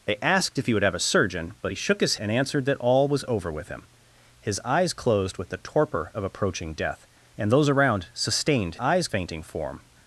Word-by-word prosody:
They 105 - -1
asked 185 +3 +3
if 135 - -2
he 120 - +2
would 100 -2 +1
have 95 -3 +3
a - - -5
surgeon, 85 0 +2
but - - -4
he - - -6
shook - - 0
his - - +4
and 105 0 -5
answered 135 +3 0
that 140 - +2
all 130 +3 +4
was 145 -2 -1
over 105 -8 -3
with 75 -1 -9
him. - - -12 0.5
His 105 +10 -3
eyes 170 +7 +2
closed 95 -2 0
with 95 - -8
the 95 - -7
torpor 150 +6 -1
of 105 -3 -5
approaching 90 -4 -5
death, - - -5 0.3
and 105 -1 -1
those 150 -1 +5
around 135 -9 +3
sustained 115 - +1
eyes 170 +7 +2
fainting 85 -6 -5
form. - - -9
110 Hz, 215 wpm, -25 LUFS, 95-140 Hz, 0.5 s, those